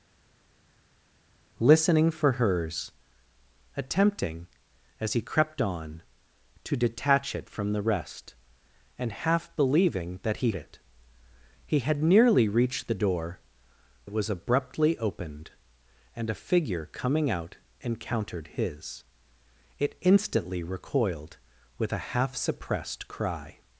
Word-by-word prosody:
Listening 160 +5 +7
for 155 -3 +2
hers: 90 -10 -1 0.9
attempting, 140 - 0 0.5
as 110 -1 -1
he 120 - +1
crept 155 +6 +1
on, 80 -3 -4 0.6
to - - -1
detach 140 +4 +2
it - - -7
from 105 -1 -3
the 105 - 0
rest, 100 - -3 0.6
and 125 -2 -3
half 165 +8 -1
believing 130 - +2
that 110 -1 -1
he 120 - +2
it: 85 - -11 0.9
he 150 - +2
had 150 +3 0
nearly 195 - +7
reached 125 +4 +1
the 115 - 0
door, 90 -5 -2 0.6
it - - -15
was 105 0 -1
abruptly 130 - +1
opened, 80 -8 -6 0.6
and 115 -1 -4
a 110 - -4
figure 105 - 0
coming 140 - 0
out 85 -5 -4 0.2
encountered 110 -8 -4
his. 75 -5 -5 0.7
It 145 - -2
instantly 115 - +3
recoiled 95 - -3 0.4
with - - -2
a - - -4
half 130 +1 +1
suppressed - - -3
cry. - - -6
115 Hz, 115 wpm, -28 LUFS, 90-150 Hz, 0.9 s, Listening